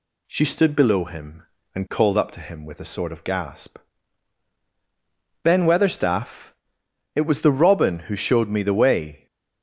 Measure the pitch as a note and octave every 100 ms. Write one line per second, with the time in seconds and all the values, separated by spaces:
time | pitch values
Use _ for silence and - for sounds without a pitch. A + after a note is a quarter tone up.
0 | _ _ _ - C#3+ - D#3+ C#3+ B2+ G2
1 | E2+ E2 D2+ D#2+ _ _ _ F#2+ F#2+ -
2 | G#2+ G2 F#2+ - E2 D#2+ D2+ D2+ E2 -
3 | E2+ D#2+ - F#2+ D2+ D2+ - - _ _
4 | _ _ _ _ _ _ _ _ _ _
5 | _ _ _ _ E3 F#3 E3+ F3 G3 -
6 | F2+ F#2 A#2+ - - _ _ _ _ _
7 | _ - D3+ D3 D#3 C3+ F3 G3 A#2 E2+
8 | E2 G#2 - A#2+ G#2+ G#2 G2+ G2+ C3 G#2
9 | D#2 C#2+ _ _ _ _